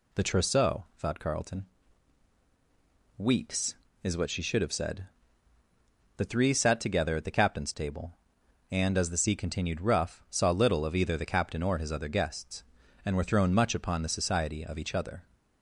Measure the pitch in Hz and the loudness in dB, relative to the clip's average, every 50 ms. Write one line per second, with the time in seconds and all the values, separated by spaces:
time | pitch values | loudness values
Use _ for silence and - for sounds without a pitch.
0 | _ _ _ - 95 - - 95 90 - - 135 127 82 71 - - _ _ _ | _ _ _ -2 -2 2 2 2 2 4 2 4 4 2 0 -2 -8 _ _ _
1 | - 78 78 - - 80 76 80 82 - 92 95 95 _ _ _ _ _ _ _ | -4 -4 -4 -2 -4 -4 -4 -4 -6 -6 -8 -10 -10 _ _ _ _ _ _ _
2 | _ _ _ _ _ _ _ _ _ _ _ _ _ _ _ _ _ _ _ _ | _ _ _ _ _ _ _ _ _ _ _ _ _ _ _ _ _ _ _ _
3 | _ _ _ - 95 120 131 - - - - - - - - _ _ _ _ _ | _ _ _ -2 2 2 2 2 0 -4 -6 -6 -6 -6 -8 _ _ _ _ _
4 | - 95 82 85 85 - - - 80 - - 113 90 76 - - 80 78 82 92 | -4 -2 0 0 -2 -2 -2 -6 -4 -2 0 0 0 0 -2 -4 -4 -4 -4 -8
5 | 95 - _ _ _ _ _ _ _ _ _ _ _ _ _ _ _ _ _ _ | -12 -16 _ _ _ _ _ _ _ _ _ _ _ _ _ _ _ _ _ _
6 | _ _ _ - 101 - - 120 127 135 135 - - 117 113 - - 110 92 87 | _ _ _ -6 -6 -2 2 2 2 4 2 4 4 4 2 4 0 0 2 2
7 | 80 80 80 80 78 95 - - 107 98 - 78 73 - - - 80 73 73 78 | 2 2 0 0 -2 0 2 4 4 4 2 -4 -8 -8 -6 -6 -6 -6 -6 -8
8 | 80 85 85 _ _ _ _ _ _ _ _ _ _ _ 98 95 95 95 95 95 | -12 -12 -14 _ _ _ _ _ _ _ _ _ _ _ 0 2 2 4 4 2
9 | 90 82 87 87 - 107 101 - - 85 - 98 90 82 82 78 90 113 117 85 | 2 0 0 0 0 0 0 0 -2 -4 -2 -2 -2 -2 -2 -2 2 2 2 2
10 | 82 - - - - _ - - - 90 87 92 120 123 95 78 76 78 82 92 | 2 0 -6 -18 -20 _ -2 2 2 2 4 4 4 4 4 2 0 0 2 2
11 | 92 - 85 73 82 - - 92 85 - - 80 85 98 92 80 80 76 78 73 | 2 2 0 -2 -2 0 0 0 0 0 -4 -4 -2 -2 -2 -2 -2 -4 -4 -6
12 | 73 76 76 101 85 71 - - - _ - - - - - - - - - - | -4 -2 0 0 0 0 -4 -12 -14 _ -16 -18 -18 -20 -20 -20 -20 -20 -20 -8
13 | - 101 95 92 90 - 113 104 95 90 90 107 117 - - 87 - - 85 82 | -4 -2 0 0 0 2 2 2 4 4 4 2 2 2 -2 -4 -2 -2 -2 -2
14 | 80 78 - - - - 101 87 80 76 76 78 80 - 78 80 76 - - 95 | -2 -4 -4 -6 -2 0 0 0 0 -2 -4 -8 -8 -8 -8 -8 -6 -4 -4 -4
15 | 80 - - 80 - _ _ _ _ _ _ _ | -4 -4 -10 -14 -18 _ _ _ _ _ _ _